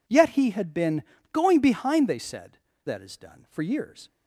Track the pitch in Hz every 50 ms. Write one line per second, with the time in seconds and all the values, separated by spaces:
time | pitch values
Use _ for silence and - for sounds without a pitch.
0 | _ _ 214 302 330 302 - 277 269 233 185 214 196 165 147 170 170 160 156 151
1 | - _ _ _ _ _ - 320 330 381 359 294 247 269 214 - - 262 311 330
2 | 277 196 135 117 - - - 101 87 92 _ _ _ _ _ _ _ 147 113 95
3 | 98 95 - _ - 80 76 - - _ _ - 156 180 262 302 - - - -
4 | - _ _ _ _